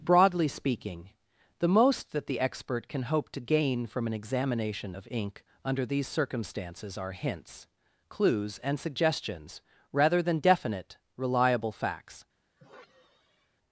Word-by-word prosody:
Broadly 175 -1 +7
speaking, 105 -10 -5 0.5
the 170 - +3
most 230 +9 +5
that 150 - -3
the - - -3
expert 130 -2 -3
can 135 -3 -4
hope 150 +4 -1
to - - -5
gain 130 -2 +1
from 115 +2 -3
an 110 - -3
examination 110 -4 -2
of 95 +1 -13
ink 105 -5 -5 0.2
under 135 -1 0
these 140 0 -1
circumstances 105 - -4
are 95 0 -5
hints, 90 - -7 0.4
clues 105 -2 +1
and 140 +4 -2
suggestions 140 - -2 0.3
rather 155 +5 +5
than 170 -2 +1
definite, 130 - +2 0.2
reliable 125 -3 +2
facts. - - -6
125 Hz, 125 wpm, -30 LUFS, 105-150 Hz, 0.5 s, Broadly